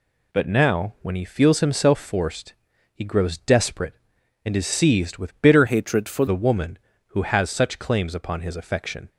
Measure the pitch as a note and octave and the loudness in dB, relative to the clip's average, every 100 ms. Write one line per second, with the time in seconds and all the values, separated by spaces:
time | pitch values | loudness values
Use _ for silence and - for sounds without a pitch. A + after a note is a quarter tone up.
0 | _ _ _ G2 E2 A2 D3 F2 G2+ - | _ _ _ -4 0 2 2 0 -4 -8
1 | F#2+ F#2 F2+ - C#3+ D#3 D3+ C3+ C#3+ C#3+ | -8 -6 -8 2 2 4 0 2 2 2
2 | - G2+ D#2 - - _ _ _ _ _ | -2 -2 -2 -6 -18 _ _ _ _ _
3 | G2+ G#2 F2+ E2 - A#2+ - - E2 _ | -2 0 0 -4 2 2 2 -6 -10 _
4 | _ _ _ _ A2 G2+ F2+ - E3 G#2 | _ _ _ _ -4 -4 -2 2 2 2
5 | F2 - F#2+ _ D3 D3+ B2 A2+ - A2 | 0 -8 -12 _ 6 6 4 0 0 -2
6 | G#2 - C3 F#2 A#2+ A2 E2 F2+ _ _ | -2 -4 -2 0 0 0 -4 -10 _ _
7 | _ G2+ F2+ G#2 F#2 - B2+ - - A2+ | _ -4 0 -2 -2 -2 -2 -2 -2 -2
8 | F2 E2+ - E2+ E2+ E2+ - F#2 - - | -2 -6 -8 -8 -8 -10 -8 -8 -8 -14
9 | - | -16